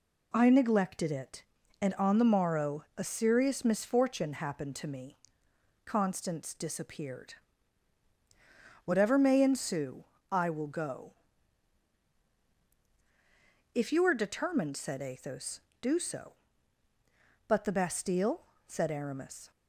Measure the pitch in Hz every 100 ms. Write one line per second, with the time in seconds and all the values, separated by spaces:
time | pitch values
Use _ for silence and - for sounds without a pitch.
0 | _ _ _ 226 247 262 233 214 185 -
1 | 160 139 135 - _ _ _ _ 196 -
2 | 196 208 240 202 175 160 147 147 - -
3 | - - 220 233 269 262 233 214 - 240
4 | 254 - 151 139 143 139 143 131 156 135
5 | 131 _ _ _ _ _ _ _ - 220
6 | 190 180 - 160 - - 160 - 156 -
7 | 143 127 - - _ _ _ _ _ _
8 | _ _ _ _ _ - - - - 180
9 | 208 277 269 262 269 269 - 170 135 139
10 | - _ _ 190 175 156 151 156 151 -
11 | - _ _ _ _ _ _ _ _ _
12 | _ _ _ _ _ _ _ _ _ _
13 | _ _ _ _ _ _ _ 247 - 311
14 | 359 269 202 - 330 320 151 139 - 139
15 | 139 131 147 131 - - _ _ 247 339
16 | - - - _ _ _ _ _ _ _
17 | _ _ _ _ _ 214 208 190 180 -
18 | - 180 208 339 _ _ _ - 160 147
19 | 143 135 - - - _